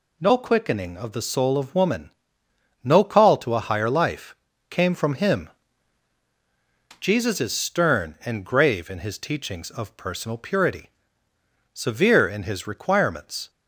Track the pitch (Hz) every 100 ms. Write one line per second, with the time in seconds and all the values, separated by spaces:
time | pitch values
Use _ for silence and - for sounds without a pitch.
0 | _ _ 175 247 - 226 - 104 90 87
1 | 113 113 - - 131 139 131 185 185 110
2 | 73 _ _ _ _ _ _ _ 123 170
3 | 208 202 214 139 - 113 - 107 113 147
4 | 151 78 - - _ _ _ - 180 175
5 | 156 135 202 117 78 _ _ _ _ _
6 | _ _ _ _ _ _ _ _ _ -
7 | - 233 240 196 117 - - - 170 120
8 | 82 - 123 110 92 127 151 98 - 92
9 | 104 - - 147 - 87 - - 107 -
10 | 95 87 113 117 - 196 170 95 - _
11 | _ _ _ _ _ _ _ - 135 113
12 | 208 202 90 104 92 95 - - - 202
13 | 135 82 - - - _